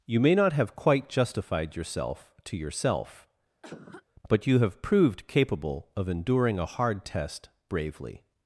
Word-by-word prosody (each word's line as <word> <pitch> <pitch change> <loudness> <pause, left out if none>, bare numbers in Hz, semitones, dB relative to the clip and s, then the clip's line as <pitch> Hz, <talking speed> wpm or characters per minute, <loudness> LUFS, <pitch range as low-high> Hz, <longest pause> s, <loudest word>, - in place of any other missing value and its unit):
You 115 -1 +1
may 150 +8 +7
not 195 -3 +5
have 135 -7 0
quite 140 -3 +3
justified 105 - -2
yourself - - -7
to - - -7
yourself, 75 -1 -3 1.0
but 105 -1 +2
you 130 -2 +5
have 110 -4 0
proved 155 - +3
capable 75 - -1
of 95 -2 -4
enduring 110 +4 +1
a 85 - -2
hard 110 0 -2
test - - -7 0.2
bravely. 75 0 -7
115 Hz, 140 wpm, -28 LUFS, 90-135 Hz, 1.0 s, may